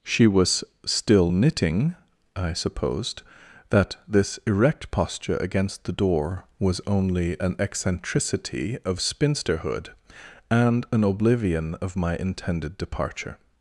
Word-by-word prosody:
She 115 - +6
was 95 -4 +4 0.2
still 90 -4 +5
knitting, 110 - +2 0.4
I 90 -4 -3
supposed - - -3 0.5
that - - +3
this 100 -1 +2
erect 115 +8 +2
posture - - -2
against 95 +1 -2
the - - -5
door 90 -1 -1
was 95 -2 0
only 90 -3 0
an 90 -1 -2
eccentricity 95 -2 -2
of 95 -1 -2
spinsterhood 145 - -1 0.6
and 120 +1 +4
an 110 -2 +4
oblivion 100 -6 +1
of 95 +1 -8
my 85 -2 -1
intended 90 -3 -5
departure. - - -6
95 Hz, 115 wpm, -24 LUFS, 90-105 Hz, 0.6 s, She